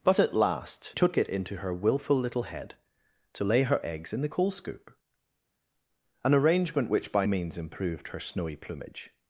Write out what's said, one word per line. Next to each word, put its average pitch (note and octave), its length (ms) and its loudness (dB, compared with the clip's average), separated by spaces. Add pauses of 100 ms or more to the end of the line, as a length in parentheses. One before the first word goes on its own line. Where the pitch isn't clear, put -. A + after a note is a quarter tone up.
But F#3+ 160 4
at F#3 140 2
last - 600 0
took F3 260 2
it A#2+ 120 2
into F#2+ 280 -4
her F#2 160 -4
wilful A#2 440 2
little B2 260 -2
head - 320 -10 (580)
to G2+ 120 -2
lay A2+ 180 4
her C3 220 2
eggs D#2+ 280 -6
in A#2+ 80 -4
the D3 140 -4
coal F#3 160 2
scoop, - 460 -8 (1300)
an C#3+ 120 6
arrangement D#3 560 2
which - 220 0
by G2 140 2
means F2 300 -2
improved E2+ 520 -6
her D#2+ 120 -10
snowy D#2+ 360 -4
plumage. - 580 -12 (160)